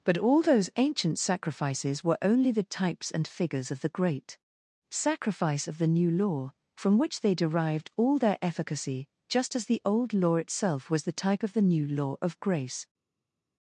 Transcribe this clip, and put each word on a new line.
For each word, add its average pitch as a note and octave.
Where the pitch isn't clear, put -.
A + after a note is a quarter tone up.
But F3
all B3
those B3+
ancient B3
sacrifices C#3+
were E3
only B3
the G#3+
types -
and D#3+
figures C#3
of C3+
the -
great F3
Sacrifice F3+
of D#3
the E3
New E3+
Law, E3
from G3+
which D#4+
they G3+
derived D#3+
all C4
their G#3+
efficacy, C#3+
just -
as A#3
the A3+
Old A3+
Law F3
itself D#3+
was D#3+
the F3
type G3
of G3+
the A3
New E3
Law C#3+
of F3
grace. D3